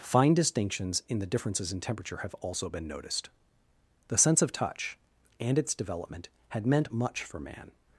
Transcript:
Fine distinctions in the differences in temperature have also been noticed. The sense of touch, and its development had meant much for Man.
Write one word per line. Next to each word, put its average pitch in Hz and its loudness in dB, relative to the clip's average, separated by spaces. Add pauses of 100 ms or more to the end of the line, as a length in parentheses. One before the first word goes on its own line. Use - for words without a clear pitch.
Fine 135 6
distinctions 101 0
in 113 -2
the 98 -2
differences 98 -2
in 95 -4
temperature 90 -6
have - -8
also 90 -6
been 82 -6
noticed. - -8 (800)
The 110 0
sense 160 6
of 139 2
touch, - -4 (420)
and 123 2
its - 0
development 90 -8 (200)
had 107 -4
meant 147 4
much 117 -2
for - -10
Man. 71 -12 (260)